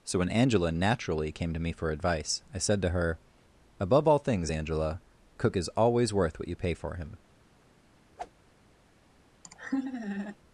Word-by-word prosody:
So 95 - -1
when 90 0 +1
Angela 105 -6 +4
naturally 80 -4 0
came 85 +1 -5
to 80 - -5
me 85 0 -2
for 80 -1 -3
advice, 75 0 -1
I - - -7
said 105 -2 +2
to 90 - +1
her: 85 -2 -1 0.6
'Above 145 - +4
all 150 -2 +8
things, 90 - -1
Angela, 80 +1 -2 0.4
cook - - 0
is - - -1
always 120 0 +4
worth 100 -1 +1
what - - -9
you 85 - -6
pay 85 -3 -2
for - - -9
him.' - - -11
90 Hz, 150 wpm, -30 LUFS, 80-105 Hz, 0.6 s, all